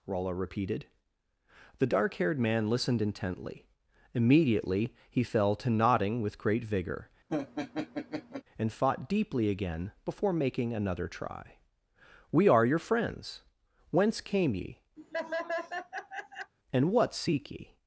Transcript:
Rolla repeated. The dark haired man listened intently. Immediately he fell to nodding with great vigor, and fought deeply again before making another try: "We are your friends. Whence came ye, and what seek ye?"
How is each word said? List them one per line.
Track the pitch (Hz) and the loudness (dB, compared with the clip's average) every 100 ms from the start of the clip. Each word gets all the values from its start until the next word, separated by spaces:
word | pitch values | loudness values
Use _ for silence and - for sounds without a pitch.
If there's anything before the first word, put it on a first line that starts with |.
Rolla | - 95 92 | -4 -4 -2
repeated. | 90 92 - 95 131 - _ _ _ _ _ _ - - _ | -4 -4 -4 -4 -6 -8 _ _ _ _ _ _ -20 -20 _
The | 131 | 2
dark | 185 208 | 2 0
haired | - 175 147 | 0 -2 2
man | 113 113 107 | 2 2 2
listened | 120 - 120 | 0 2 0
intently. | 104 95 92 87 67 - _ _ _ _ _ | 0 -2 -6 -4 -10 -12 _ _ _ _ _
Immediately | 127 117 151 147 107 69 95 117 - _ | 2 6 6 6 2 0 -2 -2 -6 _
he | 135 | -2
fell | 117 113 101 104 | 0 2 2 2
to | 123 | 0
nodding | 110 113 120 101 120 | 4 4 4 2 -2
with | 104 - | -4 -2
great | 110 113 | -2 -2
vigor, | 113 101 87 - - _ _ 165 269 - - 311 302 - - 302 - 269 _ - | 0 -2 -2 -8 -10 _ _ -6 -6 -10 -8 -8 -8 -10 -8 -12 -10 -16 _ -4
and | 110 | -4
fought | - 135 - 123 | 0 -2 -2 -4
deeply | 208 214 131 107 | -4 -2 0 0
again | 98 92 82 95 _ | 0 -4 -4 -6 _
before | - - 202 | -10 -2 -2
making | 170 135 - 120 | 0 0 -2 -4
another | 113 101 90 90 | -2 -2 -2 -6
try: | - - 50 - - _ _ _ _ - - _ | -6 -10 -10 -16 -20 _ _ _ _ -20 -20 _
"We | 143 202 | 4 6
are | 120 | 8
your | 120 160 | 6 2
friends. | - 233 185 - - - _ _ _ _ _ | 0 0 0 -6 -14 -16 _ _ _ _ _
Whence | 156 208 - | 2 2 0
came | - 196 160 | -2 0 2
ye, | 95 - - _ - - 330 320 330 339 330 339 349 359 392 - - - - 381 _ _ | 0 -6 -14 _ -20 -8 -8 -6 -6 -4 -6 -6 -10 -10 -14 -12 -16 -14 -16 -18 _ _
and | 127 156 | 0 2
what | 233 - | 2 0
seek | - - 151 - | -2 -2 -2 -4
ye?" | - - _ | -16 -16 _